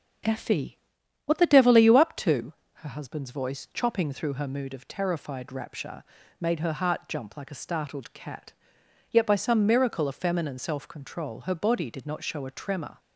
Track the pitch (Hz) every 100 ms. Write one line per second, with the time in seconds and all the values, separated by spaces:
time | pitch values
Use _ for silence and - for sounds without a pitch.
0 | _ _ - 220 - 175 127 _ _ _
1 | _ _ - 302 349 277 247 233 226 240
2 | 330 - - 131 135 _ _ - 147 123
3 | 135 156 127 131 131 139 - - 240 -
4 | 151 135 151 135 139 139 139 131 - -
5 | 196 160 - 135 127 131 - - - 135
6 | - - - _ 170 160 170 147 180 170
7 | - 151 107 - 139 - - 170 143 143
8 | 120 - - - - _ _ _ _ _
9 | _ 226 220 202 - 226 208 240 254 -
10 | 143 - 180 175 160 131 - 147 - 147
11 | 135 - 139 113 143 175 214 233 131 135
12 | 127 151 - 151 135 - - 190 143 -
13 | _